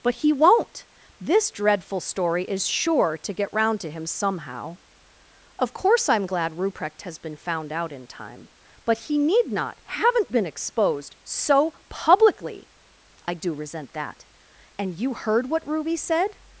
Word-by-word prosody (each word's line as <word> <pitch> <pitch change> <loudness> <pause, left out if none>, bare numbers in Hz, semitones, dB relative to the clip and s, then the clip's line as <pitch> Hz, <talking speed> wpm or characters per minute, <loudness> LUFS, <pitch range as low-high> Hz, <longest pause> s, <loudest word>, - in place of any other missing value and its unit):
But 245 0 +1
he 300 +5 +3
won't. 330 - +5 0.3
This 420 +4 +2
dreadful 205 -2 0
story 175 0 -1
is 195 -2 -2
sure 285 - +2
to 200 - -5
get 200 +1 -4
round 220 0 +2
to 160 -5 -7
him 160 +1 -9
somehow. 165 - -4 0.8
Of - - -1
course 435 +5 +3
I'm 205 -3 +3
glad 170 -3 -3
Ruprecht 180 -5 -5
has 175 -5 -10
been 160 -2 -10
found 160 -1 -5
out 165 +1 -4
in 130 -3 -13
time. - - -15 0.3
But 230 -1 +2
he 295 +7 -3
need 380 +12 +3
not - - -4
haven't 475 -2 +2
been 230 -7 +1
exposed 150 - -2
so 295 +2 +2 0.2
publicly! 410 +5 +4 0.6
I 175 - -2
do 170 0 -4
resent 150 -1 -10
that. - - -8 0.5
And 190 -4 -5
you 260 +4 -1
heard 230 +2 0
what 320 0 -2
Ruby 315 +2 -2
said? 345 +5 -1
205 Hz, 160 wpm, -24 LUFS, -, 0.8 s, won't